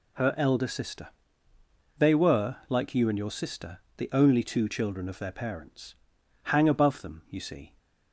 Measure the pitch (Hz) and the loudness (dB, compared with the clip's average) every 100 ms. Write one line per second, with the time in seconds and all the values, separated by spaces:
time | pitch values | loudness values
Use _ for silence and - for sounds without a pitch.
0 | _ - 131 - 139 127 123 - 120 - | _ -2 -2 2 0 2 -2 -6 -10 -12
1 | - _ _ _ _ _ _ _ _ _ | -18 _ _ _ _ _ _ _ _ _
2 | 151 151 175 117 104 123 _ 123 - 127 | 4 6 4 2 0 -8 _ -4 -2 0
3 | 113 101 104 - 165 - 85 90 _ - | 2 0 -4 -6 -10 -10 -14 -16 _ -10
4 | 123 135 143 123 117 123 107 - 107 95 | -4 4 6 4 0 -2 -2 -2 -4 -4
5 | 92 95 95 - 120 90 76 - - _ | -8 -8 -10 -8 -8 -10 -14 -20 -20 _
6 | _ _ _ _ - 151 156 143 143 - | _ _ _ _ -2 4 4 6 2 2
7 | 80 80 _ 98 - 71 - _ _ _ | -14 -14 _ -12 -10 -14 -16 _ _ _
8 | _ | _